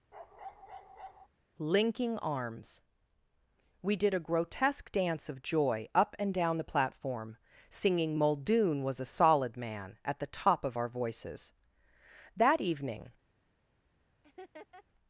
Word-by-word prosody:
Linking 220 +7 +1
arms, 125 -6 -3 1.0
we 205 +3 +1
did 205 0 +2
a 185 - +1
grotesque 170 - 0
dance 170 -7 0
of 135 -3 -9
joy 135 -9 0
up 205 - +3
and 200 -1 0
down 165 -3 0
the 160 - -4
platform, 120 -4 -3 0.3
singing 165 -5 +1
"Muldoon 150 +2 +2
Was 135 -1 -2
a 130 - -3
Solid 140 -5 +5
Man" 110 -5 -9
at 145 - -4
the 145 - -5
top 180 -3 +2
of 120 -3 -3
our 120 0 -1
voices. 120 -1 -3 0.9
That 275 +8 +6
evening 155 -7 -4
155 Hz, 110 wpm, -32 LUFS, 130-190 Hz, 1.0 s, That